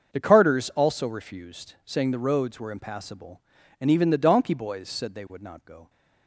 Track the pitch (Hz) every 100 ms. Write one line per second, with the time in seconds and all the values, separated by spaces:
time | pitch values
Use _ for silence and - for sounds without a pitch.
0 | _ - - 214 175 127 - - 147 -
1 | 123 110 - 90 87 85 - _ - 151
2 | 131 127 127 143 127 - 110 104 - 104
3 | - 98 87 92 _ _ _ _ 131 165
4 | 170 151 156 214 - 143 107 98 90 -
5 | 113 101 98 92 98 80 _ 82 82 _
6 | _ _